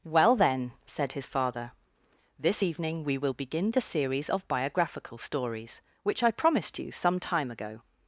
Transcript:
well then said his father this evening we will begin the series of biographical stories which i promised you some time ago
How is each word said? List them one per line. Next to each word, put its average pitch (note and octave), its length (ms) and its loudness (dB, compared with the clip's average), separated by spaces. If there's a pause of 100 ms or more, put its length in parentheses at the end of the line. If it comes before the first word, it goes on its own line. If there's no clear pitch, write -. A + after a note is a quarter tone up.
well E3 320 6
then C3 380 2 (120)
said - 260 -4
his C3+ 160 -6
father B2 460 -2 (680)
this E3 240 0
evening E3 420 -2
we C#3 160 0
will C3+ 140 0
begin D#3+ 380 -2
the B3+ 100 2
series C#3 480 -2
of - 180 -2
biographical C#3 720 -2
stories A#2 640 -6 (220)
which - 200 0
i A#3 80 4
promised - 480 0
you B2+ 120 -6
some F3+ 280 0
time C#3+ 320 -2
ago A2 300 -10 (260)